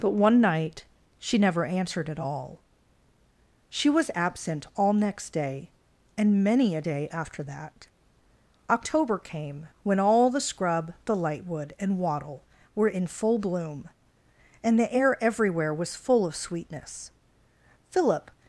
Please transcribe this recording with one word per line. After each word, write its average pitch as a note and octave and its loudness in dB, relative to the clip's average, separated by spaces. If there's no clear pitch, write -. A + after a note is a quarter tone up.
But G3+ 0
one A3 6
night D#3+ 0
she - -2
never F3+ 4
answered F3 -4
at D3+ -8
all. C#3 -8
She - -2
was D4 2
absent F3 -4
all G3+ 2
next G#3 -2
day, C#3 -6
and G#3 4
many A3 4
a D#3 -4
day D3+ -4
after E3 -10
that. C#3+ -16
October A#3 0
came, D3+ -12
when G3 2
all A3+ 6
the B3+ 0
scrub, E3+ -2
the A3 0
lightwood, D#3+ -4
and G3 0
wattle D3 -4
were G#3+ 2
in F3+ -2
full A3+ 0
bloom, E3+ -6
and A3+ 4
the A#3 2
air C4 4
everywhere F#3 2
was E3 -6
full A#3+ 2
of D#3 -6
sweetness. - -10
Philip B3+ 2